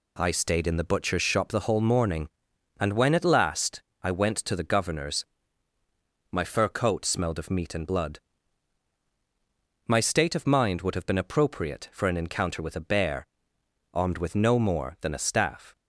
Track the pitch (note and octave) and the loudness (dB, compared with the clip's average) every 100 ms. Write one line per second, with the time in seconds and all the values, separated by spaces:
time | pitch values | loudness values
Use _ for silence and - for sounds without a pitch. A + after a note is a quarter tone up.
0 | _ - F2 E2 - E2+ E2 E2 E2 F#2+ | _ -2 -2 0 0 2 2 0 0 0
1 | - F2+ - G2+ F2+ G#2+ - G#2+ A2 B2 | 0 -2 0 0 0 -2 0 2 4 2
2 | A2 D#2+ D#2 _ _ _ _ _ G2+ G#2 | 2 -2 -6 _ _ _ _ _ -2 2
3 | C3 E3+ F3+ C#3 E2 D#2+ - - _ _ | 4 4 4 4 4 0 -6 -6 _ _
4 | F2+ F2+ G#2 G2+ - F#2 D#2+ G2+ E2+ D#2 | -4 0 0 0 -4 -4 0 0 0 -6
5 | C#2+ - - _ _ _ _ _ _ _ | -4 -6 -8 _ _ _ _ _ _ _
6 | _ _ _ - E2+ - G#2 - A#2+ F2 | _ _ _ -4 -2 0 0 2 0 0
7 | - - E2+ E2 - F#2 E2+ E2 D#2+ F#2 | -2 -2 -2 -4 -4 -4 -2 -6 -2 -2
8 | D#2 D2+ _ _ _ _ _ _ _ _ | -2 -8 _ _ _ _ _ _ _ _
9 | _ _ _ _ _ _ _ _ - A2+ | _ _ _ _ _ _ _ _ 0 2
10 | - - E3 D#3+ C#3 C#3 A2+ F2 F#2 F2+ | 4 2 2 0 2 2 2 0 -2 -4
11 | - F#2+ - - D3 - E2 C2+ - - | -2 -2 0 0 0 0 -6 -6 -14 -2
12 | F#2+ F2 E2+ - F#2 - D#2 E2+ D#2+ G#2 | -2 0 -4 -2 -2 -4 -6 -8 -2 0
13 | F2 C2+ - _ _ _ _ _ _ F2 | 0 -4 -10 _ _ _ _ _ _ -2
14 | F2+ E2 E2+ G#2 A2 B2 G#2+ E2 C2 E2 | -2 -2 -2 0 2 4 2 0 -4 -4
15 | D#2+ C#2+ - A2+ F#2 - - _ | -4 -2 -2 0 -2 -4 -20 _